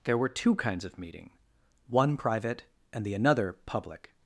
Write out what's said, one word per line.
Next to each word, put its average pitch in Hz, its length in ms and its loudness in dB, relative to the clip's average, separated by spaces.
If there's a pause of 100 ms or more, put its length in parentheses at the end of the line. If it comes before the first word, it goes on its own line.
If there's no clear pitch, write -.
There 120 140 2
were 127 120 0
two 233 260 2
kinds 95 280 -2
of 92 140 -12
meeting, 85 340 -14 (560)
one 139 300 4
private 117 460 -2 (280)
and 113 140 -6
the 101 80 -2
another 107 400 2 (120)
public. - 480 -8 (120)